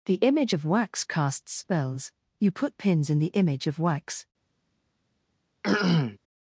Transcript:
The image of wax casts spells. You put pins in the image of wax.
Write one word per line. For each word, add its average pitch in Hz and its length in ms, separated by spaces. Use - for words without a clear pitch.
The 185 140
image 269 320
of 156 120
wax 190 400
casts - 480
spells. 135 600
You 202 140
put - 260
pins 160 320
in 151 80
the 156 160
image 165 320
of 156 140
wax. - 480